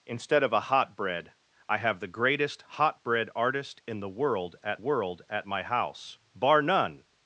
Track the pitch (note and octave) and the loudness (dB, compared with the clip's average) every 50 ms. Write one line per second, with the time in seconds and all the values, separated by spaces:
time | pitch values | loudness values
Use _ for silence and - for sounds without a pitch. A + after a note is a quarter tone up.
0 | _ - A#2+ A#2 - - D3+ D3 C#3 A#2 A2+ G#2 G2 - C3+ C3+ B2 - - - | _ -10 -10 -10 0 2 4 4 4 4 2 0 2 4 2 2 2 0 -4 -4
1 | G2+ F#2 F2 E2+ D#2+ - _ _ _ _ _ _ _ - G#2+ G#2 G#2+ A2+ G#2 F2+ | -4 -2 -2 -4 -8 -10 _ _ _ _ _ _ _ -2 -2 0 2 0 0 0
2 | G#2 F#2 E2+ A2 A#2+ B2+ C#3+ C#3+ D3 C3+ - - - - - - D3+ D#3 - _ | -6 -10 -4 0 0 2 2 0 -2 -4 -4 -12 -16 -16 0 0 2 0 0 _
3 | _ B2 A#2 A#2 A2 - - A#2 A#2 B2+ C3 C#3 C3+ - - - _ - A2+ G#2 | _ -2 0 0 0 -2 -2 0 0 0 0 -2 -6 -8 -16 -14 _ -8 -8 -6
4 | G2+ G2 F#2 A2 D3 C#3 A2+ F#2+ F2+ F2 - - - G#2 G#2 - G2+ C3+ D3 B2 | -6 -8 -4 -2 0 0 0 -2 -2 -6 -10 -8 -6 -6 -6 -4 -2 -2 0 0
5 | G2+ F2+ F2+ E2+ - _ G#2+ G#2 - G2 G2 F#2+ F2 F#2+ A#2+ A#2+ G2 D2 - - | -2 -4 -6 -10 -10 _ -6 -6 -4 -4 -6 -4 -2 -2 0 0 0 -2 -6 -12
6 | - - - _ _ _ _ G2+ - C3+ D3+ D3+ C#3+ D#3 F#3+ F3+ A#2+ F2 D2+ C2+ | -18 -18 -18 _ _ _ _ 0 4 6 6 6 4 4 2 2 2 0 -4 -10
7 | _ _ _ _ _ | _ _ _ _ _